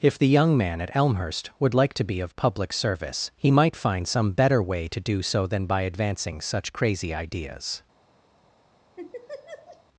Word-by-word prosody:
If 145 -2 +4
the 140 - +4
young 145 +2 +6
man 85 -9 0
at 90 +9 -7
Elmhurst 105 - 0
would 135 -3 +2
like 135 +2 +4
to - - -2
be 95 -4 -4
of 90 - -9
public - - -1
service - - -2
he 140 - +3
might 150 +4 +5
find 95 -8 -2
some 110 -5 +1
better 130 +2 +4
way 90 -3 -4
to - - -6
do 100 -1 -2
so 95 +1 0
than 95 0 -3
by 95 0 0
advancing 95 -4 -4
such - - -4
crazy 95 -7 -2
ideas. 80 +1 -7
100 Hz, 170 wpm, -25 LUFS, 90-135 Hz, -, young